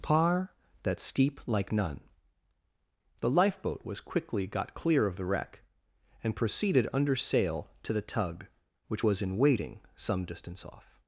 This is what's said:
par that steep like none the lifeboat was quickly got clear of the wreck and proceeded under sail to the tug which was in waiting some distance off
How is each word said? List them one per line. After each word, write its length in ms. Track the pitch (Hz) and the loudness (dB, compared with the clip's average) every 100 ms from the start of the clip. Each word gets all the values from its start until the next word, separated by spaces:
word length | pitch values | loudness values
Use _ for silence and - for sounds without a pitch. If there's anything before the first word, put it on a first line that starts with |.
par 520 | - 156 170 180 185 _ _ _ | 4 4 4 2 -2 _ _ _
that 160 | - 87 | -4 -2
steep 400 | - - 135 - | -2 2 2 2
like 260 | - 107 95 | -2 -2 2
none 300 | 107 90 71 - _ _ _ _ _ _ _ _ _ _ _ | 0 0 -4 -14 _ _ _ _ _ _ _ _ _ _ _
the 80 | 123 | 0
lifeboat 560 | 147 196 - 87 73 | 2 2 0 -4 -4
was 160 | - 101 | -6 -8
quickly 460 | - 170 - 104 95 | -4 -4 -2 -2 -2
got 260 | 98 92 | -4 -6
clear 320 | - 165 151 | -4 2 2
of 100 | 104 | 2
the 100 | 90 | 0
wreck 360 | 92 95 - - _ _ _ _ _ - | -2 -2 -2 -14 _ _ _ _ _ -4
and 120 | 113 | -4
proceeded 520 | 110 110 - 208 147 110 | 0 -2 0 2 4 2
under 240 | 135 143 | 0 0
sail 540 | 127 - 127 92 80 - - | 0 2 2 2 -2 -8 -12
to 100 | - | -4
the 80 | 107 | -4
tug 460 | - 120 90 85 - _ _ _ _ | -2 -2 -2 -4 -14 _ _ _ _
which 180 | 110 | 0
was 180 | 110 101 | 2 2
in 160 | 95 95 | -2 2
waiting 440 | 147 123 65 - - | 2 2 -2 -12 -20
some 300 | - - 92 | -8 -4 -2
distance 400 | 85 87 - 90 | -2 -8 -10 -12
off 320 | - - - _ | -14 -16 -20 _